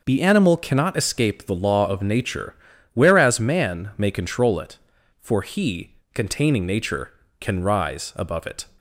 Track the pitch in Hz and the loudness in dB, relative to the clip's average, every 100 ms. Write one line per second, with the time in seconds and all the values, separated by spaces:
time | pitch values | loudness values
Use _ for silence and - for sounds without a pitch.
0 | - 135 180 208 185 165 - 135 170 160 | 0 0 4 6 6 4 2 0 0 -2
1 | - - 110 - - 90 101 101 95 98 | -4 0 -2 -2 -6 -2 2 2 2 0
2 | 98 117 127 - 50 _ _ _ _ - | 0 -2 -2 -8 -12 _ _ _ _ 4
3 | 160 196 131 113 113 180 113 85 104 - | 6 6 4 2 -2 0 -2 -4 -10 -4
4 | 104 - 87 - 123 85 - - _ _ | -2 -2 -6 0 0 0 -6 -18 _ _
5 | _ _ - 107 - - 160 85 - _ | _ _ -2 -2 -2 -4 -2 -4 -10 _
6 | _ - 104 - 151 127 90 107 - 69 | _ -6 -6 0 0 0 -2 -4 -4 -8
7 | 62 _ _ _ - 95 92 104 76 69 | -8 _ _ _ -4 -2 0 0 -2 -6
8 | - - 85 82 - - - _ | -12 -8 -6 -6 -8 -14 -16 _